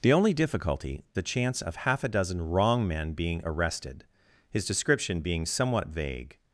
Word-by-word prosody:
The 125 - +7
only 200 +6 +6
difficulty 145 - -1
the 95 - -1
chance 125 +7 0
of 80 - -7
half 130 +1 +1
a - - 0
dozen 95 -4 0
wrong 100 +7 +3
men 80 -1 -3
being 85 +1 -3
arrested, 80 +1 -3 0.5
his - - -2
description 85 -2 +2
being 85 -1 -2
somewhat 115 - +1
vague. 70 -6 -7
90 Hz, 165 wpm, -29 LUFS, 80-120 Hz, 0.5 s, The